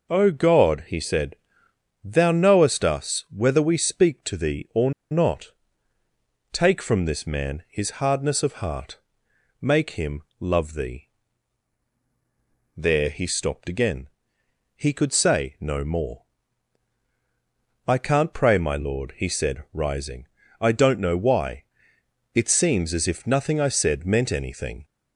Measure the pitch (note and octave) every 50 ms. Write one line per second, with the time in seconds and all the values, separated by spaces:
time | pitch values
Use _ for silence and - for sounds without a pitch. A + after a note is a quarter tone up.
0 | _ _ E3+ F#3 G3+ G3+ D#3+ C3 - E3 E3+ D3+ G#2 E2 D#2 D2 - - F2+ E2
1 | - - - D#2+ D2 C#2+ - _ _ _ _ _ _ _ _ _ _ _ _ _
2 | - G2 G#2+ D#3+ E3+ E3+ E3 E3+ F3+ G3 G3+ F#3 D#3+ B2+ - - - E2 D2+ C#2
3 | - - - - - _ - G2+ A2+ C3 C3 D#3 D3+ D#3 E3+ D#3 - - - _
4 | F#3 E3+ C3+ _ _ - G#2 D#2+ D#2+ D#2 C#2+ C#2+ - _ _ A2+ A#2+ C3+ - _
5 | _ _ D3+ E3 E3+ A2+ D2+ - - - _ _ _ _ _ _ _ _ _ _
6 | _ _ _ _ _ _ _ _ _ _ - - E3+ F#3 F#3+ - - - A#2+ F#2+
7 | F2 D#2+ D2+ - - D#2+ D2 C#2+ C#2 C#2 C#2+ D#2 - _ _ - G2+ - - -
8 | C#3 C3+ C#3 C3+ C#3 D3 C#3+ - - C#3 - - - E2 D2 C2 C2 - - _
9 | _ _ _ _ _ _ _ _ _ _ _ _ - B2 D3 D#3 D3+ - - -
10 | D#2+ D2 D2 D2 - _ _ _ - F2+ F2 E2+ D#2+ D2+ D#2 D2+ C2+ B1 B1 C2
11 | _ _ _ _ _ _ _ _ _ _ _ _ _ _ _ _ _ _ _ _
12 | _ _ _ _ _ _ _ _ _ _ _ _ _ _ _ - D#2 E2+ D#2+ D2+
13 | D2 D2 D2 - F#2 E2 - - - D#2 C#2 _ _ F2 F2 G#2+ A#2+ G#2+ D#2 B1+
14 | C2+ - _ _ _ _ _ _ _ _ _ _ _ _ _ _ - D3 C#3 -
15 | D3+ C#3 - - - F3+ C#3+ E2+ C#2 C2+ - _ - D2+ D2 C#2+ C#2+ D2+ E2 E2+
16 | D2+ B1 A#1 - _ _ _ _ _ _ _ _ _ _ _ _ _ _ _ _
17 | _ _ _ _ _ _ _ _ _ _ _ _ _ _ _ _ _ - B2+ B2+
18 | - - D3 D3 D#3+ E3 _ - D3 A#2+ G#2+ F2+ E2+ D2+ C#2+ C#2+ C#2+ C#2+ C2+ C2+
19 | C2+ C2 - - F#2+ F2+ - - D#2+ C#2+ C2 C2 - _ - D#2 D#2 D2 C#2+ C#2+
20 | C#2+ C#2+ B1+ B1+ C2 _ _ _ _ _ _ _ A2+ A#2 A2+ A2+ C#3 C3+ B2+ G2+
21 | G2 F2 E2+ F2+ G2+ B2+ C3 G2+ C#2+ C2 B1 C2 _ _ _ _ _ _ _ _
22 | _ _ _ _ _ _ _ A#2 A2+ - - - F3 F3 C3 F#2 E2+ D#2+ F2 E2+
23 | - - E2+ - - A#2 C3 C#3 - - D#3 D3+ C#3+ C3+ - - - E2 D2 C#2+
24 | E2 F#2 G#2 A2+ B2+ - F#2+ C#2 C2+ B1+ C2 - D2 B1+ A1+ - - _ _ _
25 | _ _ _